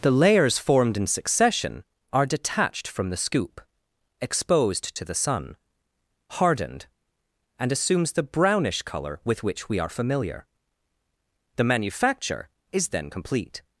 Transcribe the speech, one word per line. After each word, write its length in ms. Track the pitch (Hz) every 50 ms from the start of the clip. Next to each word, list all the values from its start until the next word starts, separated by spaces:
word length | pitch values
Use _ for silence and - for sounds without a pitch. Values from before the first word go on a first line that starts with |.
The 100 | - 143
layers 460 | 127 131 165 196 220 202 151 123 -
formed 400 | - - - 143 131 123 117 104
in 80 | 101 101
succession 760 | 92 - - - - - - 226 240 - - - - - - - _ _ _ _ _
are 140 | - 131 139
detached 640 | 135 156 147 - - - - 202 - - - -
from 240 | - - - 95 92
the 60 | 90
scoop, 440 | - - - - 139 95 - _ - - _ _ _ _ _ _ _ _ _ _ _
exposed 760 | 127 - - - - - 180 156 127 101 90 - - - _
to 80 | -
the 120 | 85 80 92
sun, 420 | - - 147 131 92 67 57 - _ _ _ _ _ _ _ _ _ _ _ _ _ _ _
hardened, 560 | - - 185 175 160 113 82 60 64 67 - _ _ _ _ _ _ _ _ _ _ _ _ _ _ -
and 140 | 127 123
assumes 400 | 135 - - - 185 180 170 151
the 100 | - -
brownish 600 | 147 135 - 156 180 196 214 202 151 101 - -
color 360 | - - - 78 71 73 76 - _
with 180 | 117 113 -
which 260 | - 101 - - - -
we 80 | 110
are 120 | 90 82 82
familiar. 580 | - - 120 123 139 139 113 82 - - - _ _ _ _ _ _ _ _ _ _ _ _ _ _ _ _ _ _ _ _ _ _
The 80 | - 117
manufacture 840 | 120 127 117 104 101 - - - 262 262 _ - - 78 55 - _ _ _ _ _
is 180 | - 185 170 -
then 220 | - 87 73 73
complete. 540 | - 92 85 - 143 120 87 - - - _ _ _ _